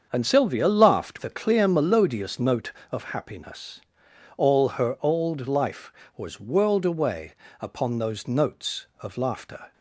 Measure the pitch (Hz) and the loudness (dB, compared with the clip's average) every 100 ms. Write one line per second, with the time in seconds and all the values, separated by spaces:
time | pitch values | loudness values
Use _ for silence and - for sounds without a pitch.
0 | _ 123 117 269 240 120 160 208 214 98 | _ -2 4 4 4 2 2 6 6 6
1 | - - - - - 226 196 170 156 226 | -2 -10 -12 -6 2 4 4 4 4 4
2 | 180 113 95 - 123 120 - - - 117 | 2 0 -6 -2 0 0 -4 -16 -10 -10
3 | - 120 - 92 67 - - - _ _ | -6 -10 -10 -16 -14 -16 -16 -18 _ _
4 | _ - - - 139 139 135 - 120 135 | _ -20 -20 0 4 4 2 0 -2 0
5 | 147 165 165 151 127 143 120 - - - | 0 0 -2 -4 -2 -2 -2 -6 -20 -20
6 | - - 92 - 101 170 208 202 175 165 | -20 -12 -10 -10 -2 0 2 2 0 0
7 | 139 85 78 _ - - 107 - 127 117 | -2 -2 -10 _ -20 -12 -12 -4 -4 -2
8 | 113 107 - 127 139 - - - - _ | -4 -6 -4 0 0 -2 -10 -10 -14 _
9 | 101 - 123 104 - - - _ | -12 -4 -4 -4 -12 -18 -18 _